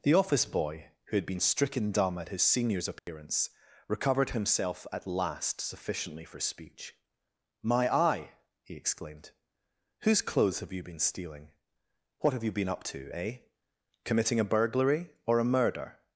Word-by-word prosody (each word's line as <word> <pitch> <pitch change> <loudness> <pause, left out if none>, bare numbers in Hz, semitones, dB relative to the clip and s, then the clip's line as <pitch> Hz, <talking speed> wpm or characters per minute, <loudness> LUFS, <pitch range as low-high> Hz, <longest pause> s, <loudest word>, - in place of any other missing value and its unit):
The 145 - +5
office 185 -8 +4
boy, 75 0 -3 0.2
who - - -1
had - - -1
been 95 -1 -4
stricken 130 +1 +2
dumb 95 -2 +1
at 85 -1 -8
his 95 -3 -2
senior's 110 -8 +4
appearance, 80 -3 -2 0.3
recovered 135 0 +1
himself 100 -5 0
at - - -7
last 90 -2 -2
sufficiently 80 +1 -5
for - - -16
speech. - - -5 0.6
"My 120 +2 +3
eye!" - - +2 0.3
he - - -12
exclaimed. 75 0 -4 0.7
"Whose 220 -1 +6
clothes 95 -3 +1
have - - -10
you 90 -2 -6
been 85 -3 -12
stealing? 75 -5 -1 0.7
What 150 - +3
have 120 -3 -4
you 110 - 0
been 100 -2 -1
up 95 - -4
to, 70 0 -7
eh? 105 +9 -5 0.7
Committing 115 0 +2
a 105 -2 +1
burglary 130 +8 +2
or 115 0 +4
a 115 - +2
murder?" 125 0 +1
105 Hz, 155 wpm, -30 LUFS, 90-125 Hz, 0.7 s, Whose